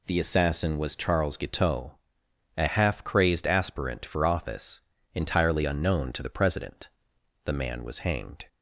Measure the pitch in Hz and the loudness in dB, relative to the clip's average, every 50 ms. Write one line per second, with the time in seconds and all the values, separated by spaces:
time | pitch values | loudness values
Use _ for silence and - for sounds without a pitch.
0 | _ - 90 87 85 - - 92 87 85 82 - - 82 78 76 76 73 - - | _ 0 0 2 4 4 4 6 4 4 4 2 0 0 0 -2 -2 -2 -2 -2
1 | - - 87 80 78 73 71 - 73 - - - 95 82 69 64 62 - - _ | 0 0 2 2 2 0 -2 -4 -4 -4 0 0 2 2 0 -2 -6 -12 -16 _
2 | _ _ _ _ _ _ _ _ _ _ _ - 80 - - 107 107 104 101 - | _ _ _ _ _ _ _ _ _ _ _ -2 -2 0 2 2 2 2 2 -2
3 | - - - 104 92 90 87 80 - 76 90 95 90 - _ - 69 64 58 - | -10 0 2 4 4 4 2 2 0 2 0 2 0 -2 _ -4 -6 -6 -6 -8
4 | - - - 78 76 82 87 85 - - 55 - - - - - _ _ _ _ | -12 -8 -2 0 2 2 2 0 -4 -8 -8 -4 -4 -4 -6 -6 _ _ _ _
5 | _ _ _ - 82 - - 85 82 82 80 78 76 71 71 71 76 92 95 78 | _ _ _ -4 -4 0 2 4 4 4 2 2 0 -2 -2 0 0 0 0 0
6 | 67 65 65 - 62 - _ - 101 92 - - - - - _ - - _ _ | -2 -4 -6 -8 -8 -8 _ 0 2 2 2 -2 -6 -10 -12 _ -20 -20 _ _
7 | _ _ _ _ _ _ _ _ _ - 73 69 67 62 60 60 58 60 58 - | _ _ _ _ _ _ _ _ _ -4 -2 -2 -2 -4 -6 -8 -6 -6 -6 -2
8 | - 90 78 60 50 52 62 - - _ _ _ | -2 -2 -2 -2 -6 -10 -14 -16 -18 _ _ _